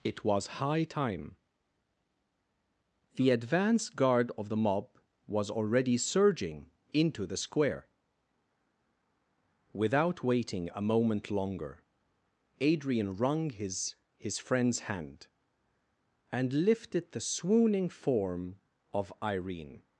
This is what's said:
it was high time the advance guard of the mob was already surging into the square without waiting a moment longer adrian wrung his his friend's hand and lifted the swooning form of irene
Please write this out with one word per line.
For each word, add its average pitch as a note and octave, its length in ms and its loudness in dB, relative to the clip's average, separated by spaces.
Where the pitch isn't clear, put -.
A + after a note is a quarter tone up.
it - 200 -4
was G2+ 340 0
high D3+ 260 0
time C3 540 -4
the C3 140 4
advance E3 600 2
guard B2 480 2
of G#2 120 -8
the G#2+ 80 -4
mob G#2 340 0
was G#2 240 -2
already A#2+ 480 2
surging A#2 680 0
into D3+ 320 0
the F2+ 100 -6
square A2+ 520 -2
without C#3 500 0
waiting A2+ 520 0
a G2+ 80 -6
moment A2 480 2
longer F#2+ 520 -4
adrian C3 560 0
wrung D3 340 0
his G2 460 -6
his G2+ 200 -6
friend's B2 420 2
hand D#2 480 -8
and B2+ 200 -2
lifted F#3+ 600 0
the A2+ 100 -6
swooning G3+ 680 2
form F#2 720 -2
of G2 200 -2
irene F#2 600 -6